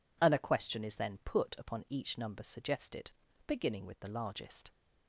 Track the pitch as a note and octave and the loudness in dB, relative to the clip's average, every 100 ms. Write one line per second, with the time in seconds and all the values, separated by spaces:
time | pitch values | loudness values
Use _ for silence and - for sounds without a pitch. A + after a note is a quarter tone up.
0 | _ _ E3+ D3 - C3+ - A#2 G#2+ - | _ _ 6 6 4 2 2 0 0 0
1 | G#2 G2+ - - - - - A2+ - C#3 | 0 -2 0 2 2 -4 -6 -6 -4 -4
2 | - - A2 G2 - - - C#3+ - - | -2 -2 -4 -4 -2 -2 0 0 0 -2
3 | - - _ _ - C#4 C#3 G#2 F#2 - | -8 -14 _ _ -4 0 0 0 -8 -10
4 | G2 A2+ G#2+ - - - - _ _ _ | -6 -4 -4 -6 -8 -8 -10 _ _ _